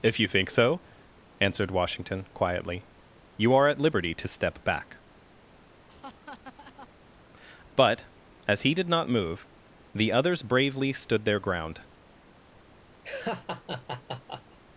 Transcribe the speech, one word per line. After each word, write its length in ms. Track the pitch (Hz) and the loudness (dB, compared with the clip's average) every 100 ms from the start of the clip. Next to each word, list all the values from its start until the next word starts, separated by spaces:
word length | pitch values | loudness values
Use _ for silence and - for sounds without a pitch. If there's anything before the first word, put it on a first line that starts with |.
"If 160 | 113 110 | 2 2
you 80 | 104 | 2
think 220 | 98 90 | 2 2
so," 320 | - 120 175 - - - - - - | 4 4 2 -8 -20 -20 -20 -20 0
answered 300 | 98 - 95 | 0 0 -2
Washington, 560 | 95 87 - 92 95 95 | 0 0 -4 -8 -8 -8
quietly, 540 | - 92 90 87 90 - - - - - | -4 -2 -2 -6 -10 -12 -20 -20 -20 -20
"you 180 | - 113 | 0 4
are 160 | 131 143 | 6 4
at 120 | 139 | 2
liberty 340 | 156 110 85 | 0 0 -4
to 140 | 82 - | -6 -8
step 340 | - 87 - | -4 -4 -2
back." 360 | - 80 - - - - - - - - - - - - 277 - - 262 269 269 277 269 262 - - - - - - - - | -4 -4 -8 -20 -20 -20 -20 -20 -20 -20 -20 -20 -20 -20 -20 -18 -20 -18 -20 -20 -20 -20 -20 -20 -20 -20 -20 -20 -20 -20 -4
But 300 | - 120 117 - - - - - | 4 4 2 -6 -20 -20 -8 -2
as 160 | 104 | 2
he 140 | 131 165 | 2 2
did 120 | 175 | 0
not 220 | 170 - | 0 2
move, 380 | 123 87 87 - - - - - | 0 0 -6 -12 -20 -20 -20 -12
the 180 | 104 110 | 0 2
others 320 | 113 165 175 | 4 2 -2
bravely 480 | 107 127 139 135 135 | 0 2 2 0 -4
stood 340 | 131 - 110 107 | -4 0 0 2
their 140 | 104 | 0
ground. 420 | 98 87 80 82 - - - - - - - - - - - - - 539 226 214 - - - 127 - 131 - 127 - 139 - - - | 0 -4 -4 -10 -18 -20 -20 -20 -20 -20 -20 -20 -20 -20 -20 -20 -14 -8 -6 -6 -8 -12 -10 -12 -10 -12 -10 -12 -12 -16 -16 -20 -20